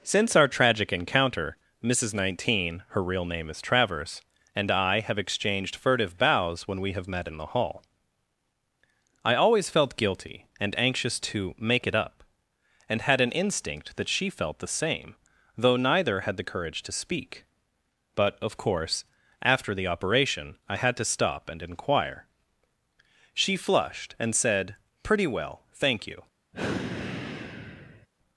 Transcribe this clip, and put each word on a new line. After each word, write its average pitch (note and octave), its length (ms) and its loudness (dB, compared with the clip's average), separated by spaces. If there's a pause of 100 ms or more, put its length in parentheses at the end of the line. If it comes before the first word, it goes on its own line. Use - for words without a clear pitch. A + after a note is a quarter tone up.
Since A3 320 2
our D3+ 120 10
tragic A#2 440 4
encounter, F2+ 640 0 (220)
Missus A#2 320 0
Nineteen F#2+ 800 0
(her G2 140 0
real F#2 200 0
name E2 280 -4
is D#2 100 -10
Travers) G2 640 0 (340)
and G#2 160 0
I F#2+ 300 2
have G#2 160 -2
exchanged G2 580 -2
furtive A#2+ 460 0
bows G2+ 480 2
when F#2+ 120 -4
we G2 120 -2
have F2+ 160 -6
met F2+ 180 -4
in D#2 120 -10
the D#2 100 -8
hall. - 360 -2 (1400)
I A2+ 100 4
always F#3+ 360 4
felt C#3+ 260 2
guilty, - 500 -4 (140)
and G2+ 180 -2
anxious B2 420 0
to G2 380 -4
"make A#2+ 300 2
it G2 80 0
up," - 260 -2 (680)
and A2 140 -2
had C3+ 180 4
an A#2+ 120 4
instinct B2+ 640 -4
that G#2 120 -4
she F#3+ 220 -2
felt D#2 300 -6
the F2+ 80 -6
same, - 480 -4 (420)
though B2 180 6
neither C3 440 2
had G2 180 -4
the G2 60 -6
courage E2+ 400 -6
to - 80 -8
speak; - 520 -8 (720)
but, G2+ 260 2
of A2 160 -4
course, E2+ 480 -2 (380)
after B2 320 2
the F#2+ 140 -2
operation F#2 680 0 (120)
I G2 60 -2
had B2 220 0
to A#2 60 -2
stop D#2+ 460 -2
and E2 100 -10
inquire. F2 680 -2 (1080)
She - 220 0
flushed, - 640 0
and A2+ 160 0
said, F#2+ 400 0 (260)
"Pretty G#3 240 2
well, F2 360 -4 (120)
thank B2+ 320 0
you. - 160 -12 (2250)